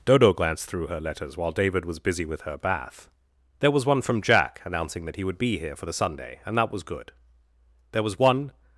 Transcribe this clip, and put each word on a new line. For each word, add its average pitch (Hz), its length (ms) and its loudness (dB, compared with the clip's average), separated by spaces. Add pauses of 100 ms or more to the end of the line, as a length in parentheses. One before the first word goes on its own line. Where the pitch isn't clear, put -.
Dodo 127 280 8
glanced 82 320 -2
through 85 220 -6
her 85 120 -6
letters 78 380 -8
while 85 140 -2
David 92 340 0
was 82 140 -6
busy 85 260 -2
with 78 160 -8
her 76 160 -8
bath. - 520 -6 (500)
There 143 120 4
was 143 140 0
one 139 160 2
from 113 220 -2
Jack, 98 420 4
announcing 85 400 -6
that 78 100 -8
he 98 80 -6
would 92 140 -4
be 117 220 -2
here 73 160 -8
for - 100 -12
the 82 100 -6
Sunday, 67 520 -4
and 107 120 -4
that 113 140 0
was 98 120 -6
good. - 280 -10 (800)
There 110 120 0
was 107 160 -2
one 131 340 4 (240)